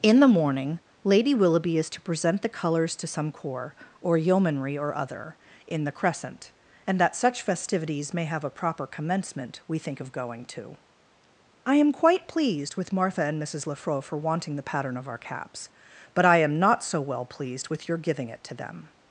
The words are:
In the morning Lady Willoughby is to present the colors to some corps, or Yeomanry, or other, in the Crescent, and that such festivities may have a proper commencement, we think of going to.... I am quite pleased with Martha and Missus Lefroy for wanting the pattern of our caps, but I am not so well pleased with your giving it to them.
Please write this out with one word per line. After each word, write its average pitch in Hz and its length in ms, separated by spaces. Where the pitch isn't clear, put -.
In 220 160
the 285 80
morning 147 520
Lady 214 320
Willoughby 170 420
is 156 140
to - 100
present 170 400
the 226 80
colors 165 460
to - 120
some 151 240
corps, 127 440
or 165 160
Yeomanry, 156 580
or 147 200
other, 147 400
in 156 160
the 147 80
Crescent, - 600
and 185 120
that 175 160
such 247 280
festivities 160 680
may 170 140
have 151 180
a 143 60
proper - 380
commencement, 156 800
we 160 100
think 147 220
of 135 120
going 120 340
to.... 110 320
I 269 80
am 294 180
quite 339 340
pleased 190 480
with 185 180
Martha 185 300
and 151 140
Missus 151 300
Lefroy 143 340
for - 160
wanting 160 380
the 143 80
pattern 131 340
of 127 100
our 120 120
caps, - 500
but 180 100
I 175 120
am 151 220
not 202 240
so - 160
well 131 260
pleased 127 440
with - 180
your 165 120
giving 143 300
it 117 160
to - 100
them. 156 340